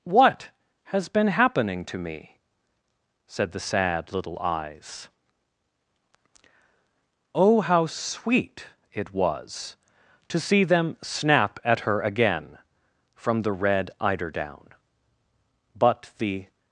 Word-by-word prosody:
"What 235 +9 +5 0.4
has 195 -3 -3
been 215 0 +3
happening 130 - +2
to 95 - -9
me?" 80 -4 -11 0.9
said - - -3
the - - -8
sad 90 -2 -1
little 90 -3 -6
eyes. 75 -2 -6 2.3
Oh, 205 +7 +6
how 175 -4 +3
sweet 230 - -2 0.3
it - - -7
was - - -3 0.5
to 170 - -1
see 195 +6 +4
them 170 -4 +2
snap 150 -9 +2
at 115 -1 +3
her 105 -1 0
again 100 -8 0 0.5
from 115 -1 -1
the 110 0 -1
red 95 -1 0
eiderdown! 75 -1 -4 1.0
But 120 0 +2
the 95 -3 -4
110 Hz, 105 wpm, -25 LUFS, -, 2.3 s, Oh